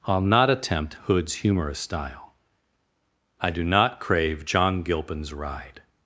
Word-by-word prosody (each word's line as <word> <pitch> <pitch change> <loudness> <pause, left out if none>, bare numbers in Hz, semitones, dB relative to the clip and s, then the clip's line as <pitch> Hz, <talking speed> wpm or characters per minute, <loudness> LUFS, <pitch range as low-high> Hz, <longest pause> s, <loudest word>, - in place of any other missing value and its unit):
I'll 95 -1 +1
not 115 +7 +6
attempt 95 - -1
Hood's 90 0 0
humorous 90 -8 +1
style, - - -8 1.1
I 90 - 0
do 85 0 -4
not 100 +8 +3
crave 80 -5 0
John 90 +2 +2
Gilpin's 80 -3 -5
ride. 70 -2 -11
90 Hz, 130 wpm, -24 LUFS, 75-100 Hz, 1.1 s, not